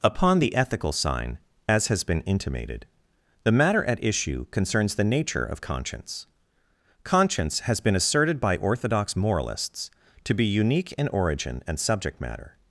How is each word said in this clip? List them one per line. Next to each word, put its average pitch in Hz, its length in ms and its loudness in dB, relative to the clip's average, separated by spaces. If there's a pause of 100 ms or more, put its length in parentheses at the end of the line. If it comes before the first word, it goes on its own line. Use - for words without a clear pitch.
Upon 185 360 4
the 143 160 2
ethical 113 380 0
sign, 62 440 -2 (320)
as 107 160 2
has 104 180 0
been 82 180 0
intimated, 67 680 -4 (560)
the 110 80 4
matter 160 320 4
at 120 200 -2
issue 69 460 -2
concerns 104 460 0
the 104 80 0
nature 113 420 0
of - 160 -8
conscience. - 640 -8 (800)
Conscience 185 580 2
has 117 200 0
been 104 140 2
asserted 151 440 2
by 98 180 2
orthodox 107 580 0
moralists 87 760 -2 (320)
to - 100 -2
be 110 120 2
unique 110 480 2
in 143 160 -2
origin 73 580 -2
and 80 120 -4
subject 95 400 -2
matter. 58 380 -10 (120)